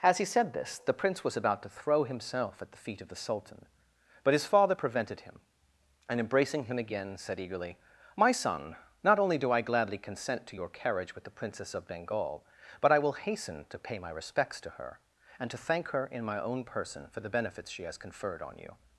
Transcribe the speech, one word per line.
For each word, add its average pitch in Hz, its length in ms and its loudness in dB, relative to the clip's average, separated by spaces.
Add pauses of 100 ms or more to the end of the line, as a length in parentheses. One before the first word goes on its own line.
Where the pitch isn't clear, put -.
As 180 140 8
he 202 80 2
said 214 280 2
this - 300 -4
the - 120 2
prince - 280 0
was 123 140 0
about 104 240 2
to 98 80 -12
throw 151 340 2
himself 127 580 -4
at - 100 -10
the - 60 -20
feet - 240 -10
of 92 80 -14
the 92 60 -12
Sultan, - 500 -6 (580)
but 139 100 8
his 147 140 2
father 202 260 6
prevented 117 480 -2
him, - 180 -20 (720)
and 120 100 0
embracing 135 460 2
him 123 140 -4
again, 101 400 -6
said 95 200 -6
eagerly: 90 380 -8 (400)
"My 226 140 6
son, 80 480 -2 (260)
not 202 160 8
only 185 180 4
do 127 140 2
I 120 80 6
gladly 113 380 2
consent 104 500 -6
to - 100 -12
your 90 140 -6
carriage 92 460 -2
with - 80 -16
the - 140 -14
Princess 104 360 -8
of 92 140 -6
Bengal, 85 580 -4 (340)
but 143 120 8
I 151 80 10
will 143 140 2
hasten 95 560 -6
to - 100 -10
pay - 180 -8
my 87 140 -8
respects - 500 -2
to - 160 -10
her, - 220 -10 (400)
and 120 100 -4
to 117 80 -6
thank 165 300 0
her 135 180 -2
in 120 180 -6
my 104 160 -2
own 123 240 -2
person 90 440 -6
for - 140 -10
the 104 140 -6
benefits 113 380 -2
she - 120 -10
has 82 140 -8
conferred 90 440 -8
on 57 160 -10
you. 50 180 -14 (240)